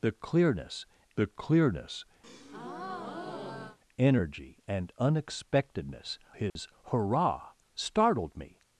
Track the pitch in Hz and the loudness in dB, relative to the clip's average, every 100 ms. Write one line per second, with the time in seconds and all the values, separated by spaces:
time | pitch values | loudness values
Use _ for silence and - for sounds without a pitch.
0 | 117 - - 160 170 95 65 - - _ | 0 -2 0 4 4 2 -4 -12 -14 _
1 | _ - 107 - - 160 151 78 - - | _ 0 0 -2 4 6 6 2 -6 -14
2 | - _ - - - - 240 359 381 359 | -14 _ -20 -20 -18 -14 -12 -10 -8 -8
3 | 330 311 359 - - - - - _ - | -8 -10 -8 -8 -10 -10 -14 -18 _ 2
4 | 131 127 82 - 67 - - 98 87 - | 4 4 2 -6 -16 -18 -6 -6 -6 -2
5 | 131 156 - - - 139 - - 71 67 | 0 0 -2 -12 0 0 0 -8 -10 -12
6 | - - _ - 104 - - _ - 123 | -12 -14 _ -6 -6 -4 -16 _ -2 0
7 | 101 131 170 78 - _ _ - - - | 2 2 2 -2 -10 _ _ -10 -2 4
8 | 226 147 82 - 71 _ _ | 4 4 -2 -8 -14 _ _